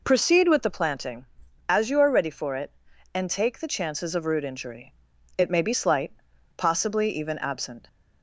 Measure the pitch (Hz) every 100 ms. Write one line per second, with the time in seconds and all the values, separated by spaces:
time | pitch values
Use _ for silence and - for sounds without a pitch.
0 | - 262 - 349 349 302 196 - 160 139
1 | 131 117 - - - _ - 185 220 285
2 | 285 240 160 - 147 135 143 _ - -
3 | - 185 185 - 233 - 311 - 165 151
4 | 170 170 160 156 139 131 127 117 127 _
5 | _ _ _ - 175 170 170 240 180 143
6 | - - _ _ _ - 170 165 214 214
7 | 214 156 151 151 143 135 - 117 - _
8 | _ _